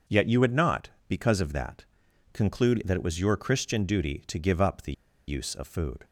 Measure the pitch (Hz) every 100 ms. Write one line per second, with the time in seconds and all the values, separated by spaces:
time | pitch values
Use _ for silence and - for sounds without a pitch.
0 | _ 101 98 120 123 127 165 62 - _
1 | _ 95 120 101 76 73 60 - - _
2 | _ _ _ - 101 - 123 117 90 92
3 | 87 82 98 101 - 131 - 113 92 101
4 | 73 71 - 85 90 87 95 - - 69
5 | _ _ - 71 - - - - 76 -
6 | -